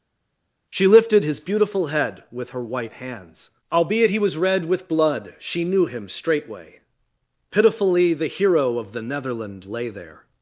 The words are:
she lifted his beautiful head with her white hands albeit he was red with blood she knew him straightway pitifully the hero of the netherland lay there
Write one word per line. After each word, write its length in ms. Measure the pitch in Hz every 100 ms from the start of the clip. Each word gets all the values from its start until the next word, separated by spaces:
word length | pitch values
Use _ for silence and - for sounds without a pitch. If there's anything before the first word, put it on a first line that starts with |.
| _ _ _ _ _ _ _
she 160 | - 190
lifted 380 | 220 226 214
his 160 | 151 143
beautiful 480 | - 208 208 196 156
head 360 | 151 123 95 _
with 200 | 120 120
her 120 | 127
white 320 | 117 127 117
hands 560 | - 127 113 87 80 - _ _
albeit 380 | 165 160 220 226
he 80 | 214
was 200 | 202 151
red 280 | 185 190 165
with 220 | 185 -
blood 460 | 160 156 127 101 -
she 260 | - 175
knew 220 | 170 190 151
him 220 | 120 98
straightway 720 | - 160 151 - 101 76 - _ _ _ _ _ _ _
pitifully 640 | 202 220 220 196 175 175
the 120 | 151 156
hero 520 | - 196 165 131 120
of 140 | 104
the 100 | 113
netherland 600 | 113 143 131 117 107 98
lay 240 | 95 117 120
there 360 | 98 82 76 _ _